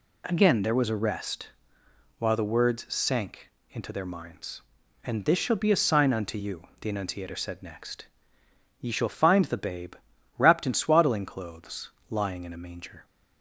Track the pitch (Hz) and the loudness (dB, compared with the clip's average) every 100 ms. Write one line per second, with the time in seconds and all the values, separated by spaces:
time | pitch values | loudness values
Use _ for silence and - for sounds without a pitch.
0 | _ _ - 170 190 117 104 123 110 110 | _ _ -4 4 6 6 2 2 0 0
1 | 107 87 - - - _ _ _ _ _ | 0 -2 -8 -10 -12 _ _ _ _ _
2 | _ _ 113 110 104 117 120 117 - - | _ _ 0 2 2 4 2 2 -6 -4
3 | - 127 98 - - _ _ - - 98 | -2 -2 -4 -12 -20 _ _ -10 -8 -6
4 | 92 85 82 82 - - _ _ _ _ | -6 -8 -12 -14 -14 -14 _ _ _ _
5 | - 110 101 175 - 214 208 202 - 151 | -4 -2 0 0 0 0 2 2 4 4
6 | 139 113 104 107 101 87 - _ 107 101 | 4 2 -2 -6 -6 -8 -12 _ -6 -4
7 | 92 - 92 82 - 90 92 76 - - | -6 -8 -8 -8 -8 -8 -12 -16 -14 -16
8 | - _ _ _ _ _ _ _ 123 - | -18 _ _ _ _ _ _ _ -6 -2
9 | 113 - 160 196 165 107 98 90 87 - | -2 4 6 6 4 -2 -4 -6 -10 -14
10 | _ _ _ - 139 165 135 120 - 160 | _ _ _ 4 6 6 0 -2 4 4
11 | 156 110 98 - 87 82 - - - _ | 4 0 -4 -8 -12 -14 -14 -14 -14 _
12 | _ 107 101 90 87 85 85 87 - 85 | _ -2 -2 -4 -10 -10 -12 -12 -16 -18
13 | _ _ _ _ | _ _ _ _